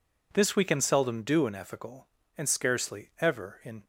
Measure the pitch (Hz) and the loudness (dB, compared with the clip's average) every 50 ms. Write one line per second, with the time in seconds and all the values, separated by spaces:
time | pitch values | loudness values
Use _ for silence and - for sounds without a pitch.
0 | _ _ _ _ _ _ - 196 208 - - 208 185 - 160 139 - - 151 139 | _ _ _ _ _ _ 2 2 2 4 2 0 2 2 0 0 2 2 4 4
1 | 135 123 117 113 107 - 147 165 143 110 98 98 90 - - 107 - - - 135 | 4 2 -2 -4 -2 2 2 4 4 2 -2 -6 -10 -12 -12 -12 -12 -14 -14 -18
2 | - _ _ _ _ _ _ - 156 - - - - 127 123 117 - - - 104 | -20 _ _ _ _ _ _ -6 -2 -2 -2 0 2 0 0 0 -2 -6 -8 -12
3 | - _ _ - - 170 151 117 90 98 - - - 131 113 110 - | -14 _ _ 0 0 0 0 0 -10 -12 -12 -16 -16 -14 -14 -14 -14